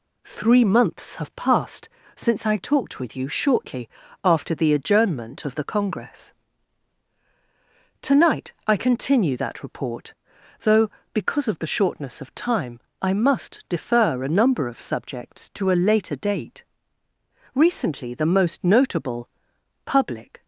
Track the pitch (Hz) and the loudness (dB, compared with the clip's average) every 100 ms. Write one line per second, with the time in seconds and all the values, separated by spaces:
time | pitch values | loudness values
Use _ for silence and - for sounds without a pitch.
0 | _ _ - - 220 247 220 214 208 - | _ _ -18 -4 4 4 6 4 2 -2
1 | - - 151 - 262 233 123 - - _ | -14 -10 -10 -4 0 0 0 -12 -16 _
2 | - - - 220 220 214 - - - - | -20 -4 -2 0 -2 -2 0 -2 -2 -8
3 | 123 131 135 - - 262 - 131 117 - | -8 -6 -6 -2 0 0 -2 -10 -10 -16
4 | - - 185 165 - 160 156 147 - 202 | -20 -2 2 2 0 0 2 2 2 2
5 | 226 135 113 131 147 - 143 208 202 156 | 2 -2 -6 -8 -6 -6 -4 -2 -2 -6
6 | 117 - - _ _ _ _ _ _ _ | -12 -16 -20 _ _ _ _ _ _ _
7 | _ _ _ _ _ _ _ _ _ _ | _ _ _ _ _ _ _ _ _ _
8 | - 277 330 208 - _ - 202 254 240 | 2 4 4 2 -6 _ -2 0 2 0
9 | - 269 175 127 131 - 131 - 127 120 | 2 2 2 0 -4 -6 -12 -6 -6 -6
10 | - _ _ _ - _ 214 220 220 _ | -12 _ _ _ -20 _ 2 2 2 _
11 | _ 220 - - 247 196 156 - 190 - | _ -4 -2 -2 -2 -4 -4 0 0 -2
12 | 139 - 131 - - 220 127 117 _ _ | -10 -8 -12 -8 -2 -2 -2 -12 _ _
13 | 190 196 247 240 - - - 170 - 240 | -2 2 2 0 -4 -16 -6 -6 0 2
14 | 196 127 135 175 254 233 127 120 - 131 | 2 0 0 2 2 2 -4 -6 -6 -6
15 | - 127 - - - - 190 175 185 220 | -4 -10 -12 -16 -16 -4 0 2 2 2
16 | - - 202 196 113 - _ _ _ _ | 0 -4 -4 -4 -6 -16 _ _ _ _
17 | _ _ _ _ _ 254 330 - 185 143 | _ _ _ _ _ 2 2 4 -2 -2
18 | 123 123 156 190 180 - 175 220 269 - | -8 0 2 4 2 0 4 4 4 -2
19 | 131 120 120 _ _ _ _ _ - 269 | -4 -6 -10 _ _ _ _ _ 0 0
20 | - 110 - - | 0 -8 -12 -20